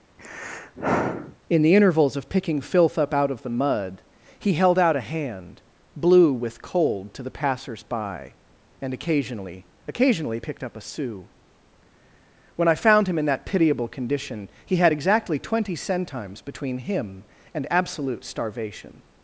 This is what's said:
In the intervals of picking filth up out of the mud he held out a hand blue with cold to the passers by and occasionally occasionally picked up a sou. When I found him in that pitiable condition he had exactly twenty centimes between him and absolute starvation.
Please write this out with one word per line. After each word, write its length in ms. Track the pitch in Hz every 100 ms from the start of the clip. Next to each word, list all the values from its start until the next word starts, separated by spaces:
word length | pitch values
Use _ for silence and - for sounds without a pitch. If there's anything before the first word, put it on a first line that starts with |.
| _ _ - - - - - - - - - - - - _
In 140 | 165
the 140 | 156 196
intervals 400 | 202 156 143 135
of 120 | -
picking 320 | 190 - 151
filth 380 | - 180 165 -
up 160 | 143
out 160 | 143 139
of 120 | 127
the 80 | 123
mud 520 | 120 139 117 95 92 _ _ - -
he 160 | 208
held 260 | 160 185 180
out 160 | 175 143
a 40 |
hand 640 | 104 160 143 98 87 - _ _ _ 151
blue 360 | 170 180 165
with 280 | 123 117 -
cold 540 | - 180 151 101 98
to 80 | -
the 80 | 123
passers 540 | - 143 127 - 110
by 500 | - 117 104 85 65 _ _ _ _ _
and 140 | 131
occasionally 720 | 127 170 147 117 113 95 92 - _ -
occasionally 540 | - 262 170 143 117
picked 260 | - 135
up 140 | 123 110
a 40 |
sou. 480 | - - 131 101 90 _ _ _ _ _ _ _ _ _ _ _ _ -
When 100 | 165
I 80 | 156
found 320 | 226 214 190
him 100 | 165
in 80 | 151
that 220 | 135 -
pitiable 400 | 185 165 127 117
condition 600 | - 123 143 - 110 98 - -
he 80 | 180
had 180 | 175
exactly 480 | 151 156 220 220 147
twenty 360 | - 226 214 175
centimes 680 | - 180 180 135 98 95
between 380 | - - 135 127
him 440 | 127 190 104 95 - _ -
and 120 | 156 135
absolute 560 | 175 175 - 135 113 -
starvation. 760 | - 113 117 107 95 - - _ _